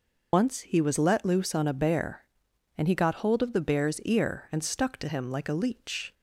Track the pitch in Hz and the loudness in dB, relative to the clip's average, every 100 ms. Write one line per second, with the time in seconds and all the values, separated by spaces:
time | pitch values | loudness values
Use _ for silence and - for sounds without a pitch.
0 | _ _ _ 175 254 - - 170 147 143 | _ _ _ 2 2 -2 0 2 2 2
1 | 160 220 190 185 185 160 151 135 156 165 | 2 2 2 0 0 0 0 0 0 0
2 | - - _ _ _ _ _ - 156 180 | -2 -8 _ _ _ _ _ -2 0 2
3 | 165 - 214 233 247 202 151 143 151 156 | 2 2 0 2 2 0 2 2 0 -2
4 | - 220 156 - - 156 - - 262 - | 0 0 0 -4 -6 -4 -4 -2 -4 -2
5 | 143 139 127 135 147 151 247 - - - | -6 -4 -4 -6 -2 -2 -2 -4 -10 -10
6 | - _ | -10 _